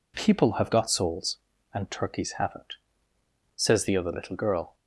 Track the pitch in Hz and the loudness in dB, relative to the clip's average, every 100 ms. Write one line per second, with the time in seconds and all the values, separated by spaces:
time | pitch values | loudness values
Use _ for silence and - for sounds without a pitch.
0 | _ - - 208 123 - 104 113 - - | _ 0 2 4 4 2 2 2 2 -2
1 | 90 85 - - _ _ _ 107 101 - | -2 -2 -6 -8 _ _ _ -8 -8 -6
2 | 98 - 104 - 98 - _ - _ _ | -4 -4 -6 -4 -4 -4 _ -20 _ _
3 | _ _ _ _ _ - - 110 - 95 | _ _ _ _ _ -4 2 2 4 0
4 | 87 - - 92 110 90 82 _ | 0 -6 -8 -4 0 0 -4 _